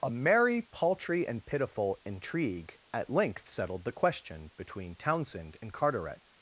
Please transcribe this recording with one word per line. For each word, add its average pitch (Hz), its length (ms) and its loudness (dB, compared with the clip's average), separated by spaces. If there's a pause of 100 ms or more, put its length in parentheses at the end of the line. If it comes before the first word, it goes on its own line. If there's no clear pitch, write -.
A 131 60 0
merry 220 560 4
paltry 175 640 0
and 117 180 -4
pitiful 110 640 0
intrigue 98 720 -4 (140)
at - 180 -2
length 143 380 0
settled 92 340 -4
the 120 80 -2
question 80 640 0
between 90 400 -10
Townshend 127 640 -2
and 110 140 -10
Carteret. 107 480 0 (200)